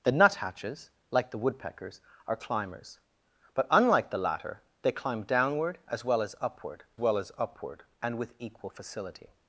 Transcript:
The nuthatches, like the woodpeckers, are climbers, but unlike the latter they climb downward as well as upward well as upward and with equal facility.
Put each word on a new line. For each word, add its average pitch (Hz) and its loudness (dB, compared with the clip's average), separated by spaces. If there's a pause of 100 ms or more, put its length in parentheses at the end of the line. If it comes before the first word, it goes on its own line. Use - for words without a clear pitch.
The 123 4
nuthatches, 135 2 (200)
like 127 2
the 113 -8
woodpeckers, 107 -4 (260)
are 95 0
climbers, - -8 (540)
but - 0
unlike 202 4
the 101 -4
latter 87 -4 (200)
they 131 2
climb 117 -6
downward 143 0 (120)
as 120 -6
well 117 2
as 101 -6
upward 82 -8 (160)
well 110 2
as 95 -4
upward - -8 (180)
and 120 -4
with 117 -8
equal 107 -12
facility. - -12 (180)